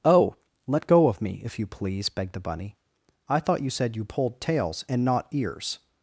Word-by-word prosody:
"Oh, 175 +3 +7 0.3
let 145 +4 0
go 170 -2 +9
of 110 - -5
me, 105 +5 -5
if 115 -1 -9
you 110 - -2
please!" 100 0 -3
begged 95 -1 -6
the - - -7
bunny. 90 +4 -8 0.5
"I 145 +2 +4
thought 175 0 +1
you 135 - -2
said 125 -3 -1
you 110 - -4
pulled 125 +2 -3
tails 150 - -1
and 125 -1 +1
not 125 -1 +2
ears." 135 -7 -3
120 Hz, 210 wpm, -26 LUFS, 100-140 Hz, 0.5 s, go